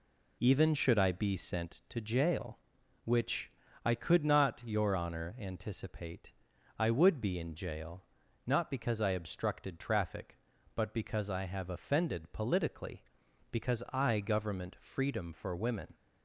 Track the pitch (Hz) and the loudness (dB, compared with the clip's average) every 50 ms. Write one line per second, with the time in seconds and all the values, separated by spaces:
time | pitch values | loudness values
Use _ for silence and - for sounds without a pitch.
0 | _ _ _ _ _ _ _ _ 120 123 135 131 156 160 156 - - - 117 101 | _ _ _ _ _ _ _ _ 4 4 6 6 4 4 4 2 2 4 4 6
1 | 95 95 92 - 107 101 95 90 - - - 87 87 82 - - _ _ - 120 | 4 4 2 0 0 0 0 0 -2 -2 -2 -2 -2 -4 -8 -18 _ _ -8 -6
2 | 107 107 113 127 143 175 156 101 - - - _ _ _ _ _ _ _ _ _ | -4 -2 0 0 2 2 0 -2 -4 -8 -14 _ _ _ _ _ _ _ _ _
3 | _ 113 120 120 113 - - - - - _ _ _ - - - _ 120 120 - | _ 2 2 2 2 0 -4 -6 -6 -10 _ _ _ -20 -20 -4 _ -2 -2 -2
4 | - - 170 165 147 151 147 147 143 127 - - 120 117 104 107 107 104 98 90 | 2 4 4 4 6 4 4 6 4 4 0 -6 -6 -2 0 2 4 4 2 2
5 | 85 85 82 82 82 85 110 131 107 95 92 87 - 107 95 - - 92 - - | 0 0 -2 -2 -4 -4 -6 -6 -6 -6 -6 -6 -6 -8 -6 -6 -8 -10 -8 -8
6 | 87 82 85 - - - _ _ _ _ _ _ _ - _ - 113 113 117 123 | -8 -8 -8 -10 -14 -20 _ _ _ _ _ _ _ -20 _ 0 2 2 4 6
7 | 170 196 170 131 110 98 90 87 82 85 80 - 95 87 78 78 80 80 85 95 | 6 6 6 4 -2 0 0 0 -4 -4 -6 -4 -4 -4 -4 -4 -6 -8 -10 -14
8 | _ _ _ _ _ _ _ _ _ 120 131 165 160 - 139 123 - 123 117 104 | _ _ _ _ _ _ _ _ _ 0 0 0 0 -2 -6 -4 -2 -2 0 2
9 | 110 98 92 92 85 - - - - 107 - - - 95 87 - - - 110 104 | 2 2 2 0 -2 -6 -6 -2 -2 -2 -2 -2 -8 -10 -10 -8 -4 0 0 0
10 | 92 - - 95 90 - - _ _ _ _ _ _ _ _ - 110 104 _ 117 | 0 0 -4 -12 -12 -12 -20 _ _ _ _ _ _ _ _ -2 -2 0 _ -4
11 | 107 - - 107 101 101 95 92 95 87 95 95 92 90 87 - - - 135 160 | -4 -2 -2 -2 -2 0 -2 -2 -2 -2 -4 -4 -4 -4 -6 -8 -2 0 0 0
12 | 180 143 104 82 80 - - - 110 117 160 196 190 - - - - - 82 - | 2 0 -2 -4 -6 -8 -6 -4 -2 0 0 0 0 -2 -4 -6 -10 -10 -10 -12
13 | _ _ _ _ _ _ _ _ _ _ - 113 - - 123 110 - - - 131 | _ _ _ _ _ _ _ _ _ _ -6 -2 0 0 -2 -2 -4 -6 -2 0
14 | 139 131 113 104 101 107 107 107 104 107 101 92 90 90 - - - - - - | 2 2 2 0 0 0 0 0 0 -2 -2 -2 -4 -6 -10 -14 -20 -8 -2 -2
15 | 135 139 123 107 85 85 82 - - 98 90 87 107 123 120 95 80 - - _ | -2 0 0 -4 -6 -6 -8 -6 -4 -4 -2 -2 -2 -2 -2 -4 -6 -10 -14 _
16 | _ _ _ _ | _ _ _ _